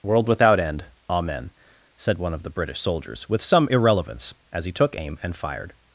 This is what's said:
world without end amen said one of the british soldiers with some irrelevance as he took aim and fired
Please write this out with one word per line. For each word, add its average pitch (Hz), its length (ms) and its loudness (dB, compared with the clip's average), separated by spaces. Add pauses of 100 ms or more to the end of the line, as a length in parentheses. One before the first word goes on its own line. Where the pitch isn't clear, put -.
world 110 240 2
without 110 320 6
end 78 260 -4 (240)
amen 85 420 -4 (460)
said 104 200 0
one 87 160 -4
of 80 100 -8
the 85 60 -10
british 78 300 -6
soldiers 82 500 -6
with 110 140 0
some 165 280 4
irrelevance 107 640 2 (180)
as 85 140 -6
he 90 60 -4
took 143 260 0
aim 76 240 -8
and 87 140 -6
fired - 380 -10 (200)